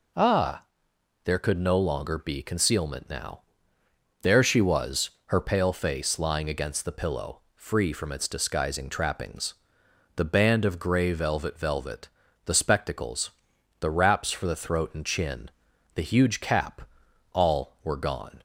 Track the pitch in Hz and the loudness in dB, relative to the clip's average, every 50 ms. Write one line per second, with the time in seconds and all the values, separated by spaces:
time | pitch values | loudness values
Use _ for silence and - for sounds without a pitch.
0 | _ _ _ 170 202 240 226 160 90 69 - - _ _ _ _ _ _ _ _ | _ _ _ 2 4 4 6 4 2 0 -4 -8 _ _ _ _ _ _ _ _
1 | _ _ _ _ _ - 90 92 - 110 98 87 90 92 90 95 95 87 73 71 | _ _ _ _ _ 0 0 2 2 0 2 2 2 4 4 4 4 2 0 -2
2 | 73 71 80 78 - 80 71 67 - - 87 87 - - 120 101 80 73 67 62 | -2 -4 -4 -4 -4 -6 -6 -6 -6 -6 -2 0 2 2 2 2 0 -2 -6 -10
3 | - - 73 62 - - - - _ _ _ _ _ _ _ _ _ _ _ _ | -10 -10 -10 -10 -10 -12 -14 -16 _ _ _ _ _ _ _ _ _ _ _ _
4 | _ _ _ _ - 90 101 127 123 - - 123 101 90 82 69 62 62 69 - | _ _ _ _ 2 4 6 6 6 6 4 4 4 4 2 0 0 -2 -4 -4
5 | - - _ _ _ - - 92 - - 98 95 92 92 90 - - 82 69 67 | -4 -4 _ _ _ 0 0 0 2 2 0 2 2 2 0 -2 -4 -4 -4 -2
6 | 71 - - - 82 78 78 76 78 76 76 73 73 73 73 - - - - - | -4 -4 -2 -2 -2 -2 0 -2 -2 -4 -4 -4 -6 -4 -6 -6 -6 -8 -8 -4
7 | - 82 67 58 - - - _ _ _ _ _ - - 107 110 101 82 71 - | -4 -4 -4 -4 -8 -10 -14 _ _ _ _ _ -8 0 2 2 2 2 -2 -4
8 | - 76 69 69 - - - - - - - 78 67 69 69 69 69 69 - - | -6 -8 -6 -6 -6 -6 -4 -4 -4 -2 -2 -2 -2 -2 -4 -6 -8 -8 -4 -4
9 | 82 76 69 - 60 50 - - - - - _ _ _ _ _ _ _ _ _ | -2 -2 -4 -6 -10 -12 -10 -8 -8 -8 -10 _ _ _ _ _ _ _ _ _
10 | _ _ _ - 87 78 - 101 104 110 117 110 107 101 87 85 - 90 87 90 | _ _ _ -4 -2 2 4 4 4 4 4 4 2 0 -2 -2 -2 0 0 2
11 | 87 90 87 80 80 78 76 76 76 78 - - 80 78 73 69 64 65 53 - | 2 0 0 0 -2 -2 -2 -2 -4 -6 -6 -4 -2 -2 -2 -2 -4 -8 -12 -12
12 | - _ _ _ _ _ _ _ _ - 90 - - - 107 98 - - - - | -14 _ _ _ _ _ _ _ _ 0 0 0 4 4 2 2 2 -6 -8 -6
13 | - 58 60 - - - _ _ _ _ _ _ _ _ _ _ 85 78 78 87 | -8 -8 -6 -6 -8 -8 _ _ _ _ _ _ _ _ _ _ -4 0 2 4
14 | 90 98 104 - - - - - - 87 82 - - - 87 80 80 - - 85 | 6 6 4 2 0 -6 -6 -4 -4 -4 -4 -4 -4 -2 -2 -2 -2 -4 -6 -8
15 | 73 - - - 87 73 67 57 - - _ _ _ _ _ _ _ _ _ - | -6 -4 -2 -2 -2 -4 -4 -8 -12 -16 _ _ _ _ _ _ _ _ _ -6
16 | 80 - 107 120 131 120 107 - - - 120 95 - - - - - - _ _ | -4 2 4 4 4 4 2 -4 -2 0 2 2 0 -2 -10 -18 -20 -20 _ _
17 | _ _ _ _ _ _ - 90 90 82 76 69 62 - _ _ _ 82 73 69 | _ _ _ _ _ _ 2 2 4 4 4 0 -2 -8 _ _ _ -6 -4 -2
18 | 76 73 67 60 50 - - 64 | -2 -4 -4 -4 -8 -14 -16 -20